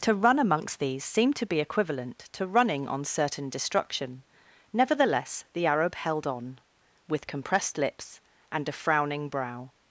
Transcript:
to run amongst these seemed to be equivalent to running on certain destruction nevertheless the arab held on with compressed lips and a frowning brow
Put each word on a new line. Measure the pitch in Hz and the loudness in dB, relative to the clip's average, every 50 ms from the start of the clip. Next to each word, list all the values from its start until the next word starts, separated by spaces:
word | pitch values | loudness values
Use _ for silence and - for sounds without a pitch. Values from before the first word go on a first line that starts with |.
to | - 226 214 | 2 2 2
run | 196 202 233 262 294 | 4 6 4 6 6
amongst | 269 196 156 156 - - - - | 4 4 2 2 0 -6 -4 -4
these | 147 135 131 135 - | -2 -2 -2 -4 -6
seemed | - - 214 233 269 285 | -2 2 4 4 4 2
to | - 240 | 0 -2
be | - 180 151 | 0 0 0
equivalent | 151 - - 214 202 165 147 131 123 123 - - - - | 0 0 0 -2 0 0 -2 -4 -4 -8 -10 -14 -18 -18
to | - - 190 | -6 -6 -6
running | 185 190 233 247 220 156 139 139 | 2 4 4 4 4 0 -2 -2
on | - 131 139 143 | -2 -4 -4 -4
certain | - - - 147 143 - - 143 135 | -4 0 0 0 0 0 -4 -8 -6
destruction | 127 135 - - - 202 - - - - 139 127 127 131 - _ _ _ _ - - - _ _ - | -6 -4 -4 0 0 -2 -2 -2 -6 -6 -6 -8 -10 -14 -18 _ _ _ _ -20 -20 -20 _ _ 2
nevertheless | 220 262 - 302 285 285 214 143 - - - - - - _ _ | 2 2 2 4 4 4 4 4 0 0 -4 -10 -10 -12 _ _
the | 175 170 | 0 2
arab | 160 147 156 160 175 - | 2 4 4 2 0 0
held | - - 160 156 156 - | -2 -2 -2 -2 0 -2
on | 147 131 120 120 127 131 - _ _ _ _ _ _ _ _ _ | -2 -4 -4 -6 -10 -12 -14 _ _ _ _ _ _ _ _ _
with | - 156 147 - | -4 -4 -2 -2
compressed | - - 143 127 - 185 196 - - - | -6 -8 -6 0 2 2 2 2 0 -2
lips | - 139 131 - - - - - - _ _ _ _ _ _ | 0 -2 -2 -2 -6 -18 -18 -18 -20 _ _ _ _ _ _
and | - 156 143 | -6 -4 -4
a | 147 | -4
frowning | 143 - - 170 156 151 147 147 147 147 147 143 | -6 -2 0 2 4 4 2 0 -2 -4 -6 -4
brow | 143 139 131 123 123 123 127 131 _ _ _ _ | -4 -4 -4 -4 -6 -10 -14 -16 _ _ _ _